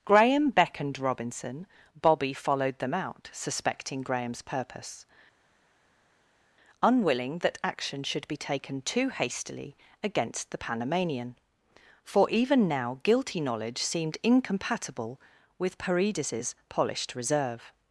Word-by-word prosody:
Graham 245 +8 +8
beckoned 160 - +3
Robinson. 130 - -4 0.3
Bobby 150 -4 +4
followed 135 -2 0
them 130 -1 -3
out, - - -5
suspecting 135 -2 -3
Graham's 125 -2 -3
purpose, - - -8 1.8
unwilling 175 - +3
that - - 0
action 140 0 -4
should 150 0 -2
be 150 - -4
taken 135 -2 -5
too 250 - +1
hastily 65 - -4 0.3
against - - -2
the - - -6
Panamanian; 125 0 -3 0.7
for 195 -1 +5
even 245 - +4
now 130 -2 -2
guilty 220 -5 +3
knowledge 115 -3 -3
seemed 160 -3 -1
incompatible 195 - +1 0.4
with 185 0 -3
Paredes's 175 - 0
polished - - -1
reserve. 125 -2 -2
140 Hz, 105 wpm, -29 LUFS, 125-190 Hz, 1.8 s, Graham